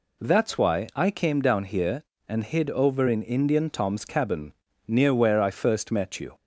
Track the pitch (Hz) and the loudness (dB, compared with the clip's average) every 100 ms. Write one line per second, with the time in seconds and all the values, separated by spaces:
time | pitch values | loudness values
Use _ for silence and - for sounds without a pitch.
0 | _ _ 113 196 226 - 98 85 113 - | _ _ 2 2 2 0 2 2 -4 -2
1 | 185 202 165 147 131 104 98 98 87 131 | -2 0 -2 0 2 0 0 -2 -2 -2
2 | _ _ - 113 - 165 147 - 139 135 | _ _ -8 -6 -2 -4 -2 0 0 2
3 | 127 110 110 123 143 151 156 - 98 104 | 0 0 -2 -2 2 0 0 -2 -2 -2
4 | - 156 113 85 73 _ _ _ - 113 | -4 -2 -2 -4 -6 _ _ _ -2 2
5 | 143 123 113 107 101 - 127 110 - 110 | 2 4 4 4 2 0 0 0 -2 -4
6 | 92 - 67 - | -4 -8 -12 -14